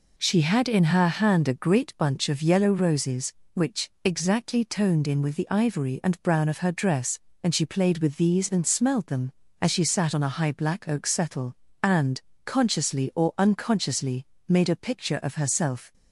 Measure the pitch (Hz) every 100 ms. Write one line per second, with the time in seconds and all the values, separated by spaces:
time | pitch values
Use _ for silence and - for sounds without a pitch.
0 | _ _ - 185 151 226 254 214 160 180
1 | 175 160 214 180 139 127 160 208 - -
2 | 151 135 - 143 156 180 202 190 180 147
3 | 139 127 - - - - 151 - - _
4 | 190 165 175 220 - 240 226 - 208 160
5 | 147 143 143 147 - 202 233 170 135 131
6 | 185 175 - 160 156 151 180 170 202 139
7 | 123 - - - 175 - 160 196 180 165
8 | 156 147 170 180 190 185 156 - 254 269
9 | - 135 131 _ - _ 175 - 156 -
10 | 160 151 143 131 156 139 156 185 - 147
11 | - - 160 143 127 - - - 196 180
12 | 135 131 - - - 269 233 - - 139
13 | 135 - 165 - 202 202 - 214 - 127
14 | 135 127 - - - 180 175 170 - 254
15 | - 147 143 151 139 - 147 127 - _
16 | _